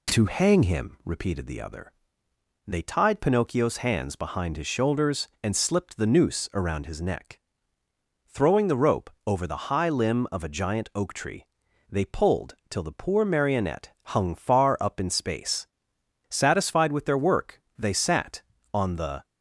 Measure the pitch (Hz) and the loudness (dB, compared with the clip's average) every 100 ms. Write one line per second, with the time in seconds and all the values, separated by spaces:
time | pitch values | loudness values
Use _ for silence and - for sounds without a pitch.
0 | - - 104 - 190 202 98 80 58 - | 0 2 2 4 6 6 6 2 -2 -10
1 | - 82 92 71 64 55 52 - - _ | -8 -4 -4 -4 -6 -10 -10 -12 -18 _
2 | _ _ _ _ _ _ - 87 - - | _ _ _ _ _ _ -6 -6 -4 2
3 | 202 208 156 123 117 123 117 - 123 92 | 2 2 2 2 2 0 0 -2 -2 -2
4 | 67 - 82 95 87 78 73 - 135 147 | -4 -8 -8 -4 -4 -4 -6 -2 0 0
5 | 151 139 - _ 107 95 - 170 - - | 0 -2 -8 _ -4 -2 0 -2 -4 -2
6 | 107 156 135 - - 101 87 78 71 78 | 4 4 4 0 -6 -2 -2 -2 -6 -6
7 | 87 87 _ - _ _ _ _ _ _ | -6 -6 _ -20 _ _ _ _ _ _
8 | _ _ _ - 143 208 202 127 147 82 | _ _ _ 2 4 4 4 2 4 2
9 | - _ - 98 85 71 - 143 170 139 | -4 _ -2 -2 -2 -6 -2 -2 0 2
10 | 110 120 123 92 82 78 95 110 - 104 | 2 2 -2 -4 -6 -4 -2 -2 -4 -6
11 | 98 - - - _ _ _ _ _ 98 | -6 -6 -12 -12 _ _ _ _ _ -4
12 | 98 - 208 113 - - _ - 78 - | -4 0 2 2 -4 -18 _ -6 -6 -8
13 | - 202 208 160 143 131 92 - - _ | -2 0 2 2 2 2 -2 -4 -14 _
14 | - 123 90 82 - 127 139 - 101 - | -4 0 0 -4 2 4 4 2 -2 -2
15 | 92 - - 73 - - - _ _ _ | -4 -2 -4 -6 -4 -6 -8 _ _ _
16 | _ _ _ - 139 180 - 165 160 147 | _ _ _ 2 4 4 2 2 2 0
17 | 139 139 135 175 - - _ - 107 95 | 0 0 2 0 -2 -20 _ -4 -2 0
18 | - 165 - - _ _ _ - 95 85 | 0 0 -2 -14 _ _ _ -2 0 -2
19 | 78 69 _ _ | -6 -8 _ _